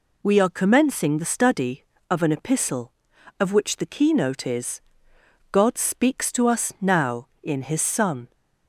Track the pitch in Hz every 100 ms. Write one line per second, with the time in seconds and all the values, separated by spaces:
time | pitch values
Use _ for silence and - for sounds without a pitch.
0 | _ _ 202 202 185 - 190 247 311 -
1 | 156 151 165 - 254 - 127 127 _ _
2 | _ 170 160 156 - 262 - 131 117 _
3 | _ _ - _ 185 208 - - - -
4 | 302 302 131 135 135 120 120 - _ _
5 | _ _ _ _ _ 196 220 - - -
6 | 247 - - - 240 233 - - 190 180
7 | 131 120 - _ 165 139 127 156 - -
8 | 202 131 120 _ _ _